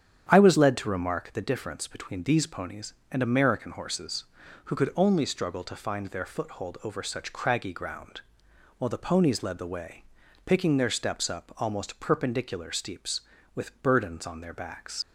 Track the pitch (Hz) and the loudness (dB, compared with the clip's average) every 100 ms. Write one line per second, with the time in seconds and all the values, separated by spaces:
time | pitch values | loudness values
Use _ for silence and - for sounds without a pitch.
0 | _ _ - 185 202 151 143 120 107 95 | _ _ 6 10 10 10 6 6 -2 -2
1 | 90 87 - 110 98 127 85 73 - - | 0 -2 -4 -8 -4 -4 -6 -10 -12 -12
2 | - 95 90 156 - - 90 101 - _ | -10 -6 2 2 2 -6 -6 -6 -8 _
3 | _ 135 120 127 135 104 87 85 80 - | _ -2 2 4 4 2 -4 -12 -8 -8
4 | 80 - - _ - - - 139 135 - | -6 -10 -10 _ -20 -20 -8 0 0 4
5 | 202 185 127 - 90 90 - 95 - 101 | 4 4 2 -2 -6 -6 -10 -8 -6 -6
6 | 98 95 92 - 151 - 90 - 110 98 | -6 -6 -6 -6 -8 -8 -10 -8 -8 -8
7 | - - - - 135 120 101 87 87 76 | -8 -8 -10 -4 0 0 -2 -8 -10 -10
8 | - - _ _ _ _ _ _ 123 107 | -14 -18 _ _ _ _ _ _ -4 -4
9 | - 180 170 107 104 90 87 90 82 - | 2 4 4 2 -4 -6 -8 -8 -10 -16
10 | - - - _ - 185 170 139 120 - | -20 -20 -20 _ 0 2 4 2 2 0
11 | 107 87 - 87 - - 113 104 - - | -4 -4 -6 -6 -12 -4 -2 -2 -8 -10
12 | - 151 135 120 117 92 82 - - 90 | 0 0 2 -4 -4 -10 -6 -8 -8 -12
13 | - - _ _ _ - - _ 135 131 | -8 -8 _ _ _ -10 -10 _ 2 2
14 | 98 82 87 82 85 82 87 - - - | 2 -8 -10 -12 -12 -10 -12 -12 -12 -10
15 | - | -8